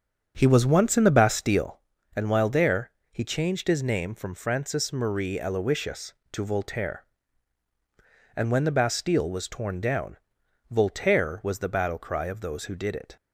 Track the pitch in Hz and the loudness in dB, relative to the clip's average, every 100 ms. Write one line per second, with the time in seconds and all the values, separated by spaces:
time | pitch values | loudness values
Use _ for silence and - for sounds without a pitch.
0 | _ _ _ - 135 127 127 160 226 - | _ _ _ 2 6 6 6 4 4 4
1 | 214 131 107 - - 98 - - _ _ | 6 8 6 4 2 2 0 -12 _ _
2 | _ - 107 110 110 143 165 95 120 _ | _ -4 0 2 2 2 2 0 -4 _
3 | _ - 110 - 165 185 - 156 127 104 | _ -8 -6 -2 -2 -2 0 0 0 -2
4 | 87 110 98 90 117 127 - 151 - 135 | -4 -8 -10 -8 -4 -4 -4 -6 -4 -2
5 | 117 98 95 95 85 95 101 147 - - | -2 0 -2 -4 -2 -2 -2 -2 -4 -10
6 | - _ _ - 104 104 - 117 92 - | -14 _ _ -8 -4 -4 -4 -6 -6 -8
7 | _ _ _ _ _ _ _ _ _ _ | _ _ _ _ _ _ _ _ _ _
8 | _ _ _ - 113 123 156 135 117 - | _ _ _ -4 0 2 2 2 0 0
9 | - 165 80 92 - - 107 92 113 131 | 0 0 0 -4 -8 -8 -6 -4 -2 -2
10 | 55 - _ _ _ _ _ 113 101 - | -6 -14 _ _ _ _ _ 2 2 2
11 | 190 196 78 90 98 95 95 98 90 82 | 2 2 2 -2 -4 -4 -2 -2 -2 -4
12 | - 82 85 101 90 76 - 90 101 - | -4 -4 -4 -6 -8 -8 -8 -6 -4 -6
13 | - - _ | -12 -20 _